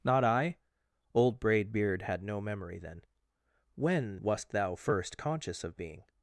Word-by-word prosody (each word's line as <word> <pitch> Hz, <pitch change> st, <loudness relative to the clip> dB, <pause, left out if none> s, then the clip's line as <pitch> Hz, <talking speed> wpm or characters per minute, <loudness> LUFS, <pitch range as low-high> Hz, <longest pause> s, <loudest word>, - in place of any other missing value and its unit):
"Not 130 Hz, 0 st, +5 dB
I. 125 Hz, +9 st, +3 dB, 0.6 s
Old 120 Hz, 0 st, +5 dB
Braid 110 Hz, -3 st, +3 dB
Beard 100 Hz, -4 st, +1 dB
had 90 Hz, 0 st, -3 dB
no 105 Hz, 0 st, -4 dB
memory 100 Hz, -5 st, -7 dB
then." 85 Hz, 0 st, -14 dB, 0.7 s
"When, 145 Hz, -, +1 dB
wast 105 Hz, +2 st, -1 dB
thou 100 Hz, -4 st, 0 dB
first -, -, -1 dB
conscious 150 Hz, -, -4 dB
of 85 Hz, +1 st, -8 dB
being?" 80 Hz, -3 st, -11 dB
105 Hz, 155 wpm, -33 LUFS, 90-125 Hz, 0.7 s, Not